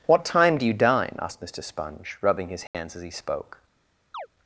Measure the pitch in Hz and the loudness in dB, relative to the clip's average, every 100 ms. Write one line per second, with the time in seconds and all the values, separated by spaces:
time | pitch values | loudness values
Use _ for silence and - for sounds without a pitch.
0 | - 170 - 175 170 151 117 107 117 127 | 4 4 4 4 6 4 0 4 4 4
1 | 90 - 82 - 87 - - - 76 76 | 0 -6 -10 -10 -12 -12 -10 -10 -10 -12
2 | - - 101 95 90 90 - 85 82 87 | -16 -2 0 0 -4 -10 -10 -10 -10 -12
3 | 85 - - 73 - - _ _ _ _ | -12 -10 -6 -6 -8 -20 _ _ _ _
4 | _ 932 640 _ | _ -16 -16 _